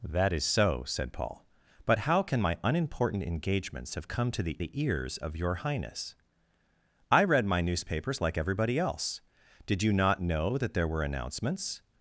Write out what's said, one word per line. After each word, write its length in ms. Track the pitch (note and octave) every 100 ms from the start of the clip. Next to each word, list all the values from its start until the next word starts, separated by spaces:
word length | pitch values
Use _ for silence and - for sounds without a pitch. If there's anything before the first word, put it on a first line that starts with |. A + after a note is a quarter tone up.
"That 300 | D#2 E2 F#2+
is 100 | E2
so," 400 | - - G2+ B1+
said 280 | B1 - C2
Paul; 320 | - - - _ _ _ -
"but 140 | - A2
how 240 | C3+ F3
can 180 | F#3+ B2+
my 160 | F2+ E2
unimportant 580 | G#2+ E3 D#3 - A#2+ G2
engagements 720 | E2+ E2 - G2 - C2+ B1+
have 140 | - -
come 240 | - A#2+
to 120 | A#2+
the 140 | E2+ D2
the 140 | E2+
ears 460 | C#3 D3 D2+ B1+ -
of 180 | D#2+ D#2+
Your 200 | F2 F#2
Highness?" 580 | D3 C#3 B1 - - - _ _ _ _ _ _ _ _ _
"I 140 | C#3
read 220 | G3 C#3+ G2+
my 160 | F2
newspapers 600 | E2+ F2 - D#2+ - -
like 160 | E2 E2
everybody 400 | D#2+ G2 A2+ B2+
else. 440 | F3+ - - - _ _ _ - -
Did 160 | G2
you 100 | G#2+
not 300 | G2 F#2+ G2
know 380 | F2 D#2 E2+ C3
that 160 | B2+
there 140 | F#2 E2
were 140 | D#2+
announcements?" 800 | C#2+ C#2 B1+ - A#2 F#3+ - - _ _